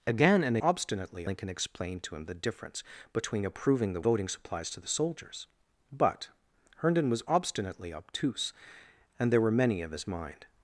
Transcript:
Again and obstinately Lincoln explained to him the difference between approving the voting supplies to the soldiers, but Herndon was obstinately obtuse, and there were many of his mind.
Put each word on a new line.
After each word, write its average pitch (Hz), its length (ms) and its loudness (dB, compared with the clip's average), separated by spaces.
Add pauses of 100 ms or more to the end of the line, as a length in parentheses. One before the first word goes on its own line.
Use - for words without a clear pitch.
Again 160 360 4
and 120 160 2
obstinately 98 640 -2
Lincoln 95 260 -6
explained 90 540 -8
to - 100 -12
him 78 100 -10
the 90 100 -8
difference - 480 -6 (300)
between 110 320 -2
approving 110 480 2
the 85 100 -4
voting 110 240 4
supplies - 440 -8
to - 100 -12
the - 60 -14
soldiers, - 600 -4 (460)
but 139 360 2 (480)
Herndon 165 320 2
was 117 180 0
obstinately 95 680 -2
obtuse, - 600 -4 (640)
and 120 140 2
there 117 100 8
were 110 120 4
many 117 280 4
of 80 120 -6
his 78 140 -8
mind. 82 400 -8 (160)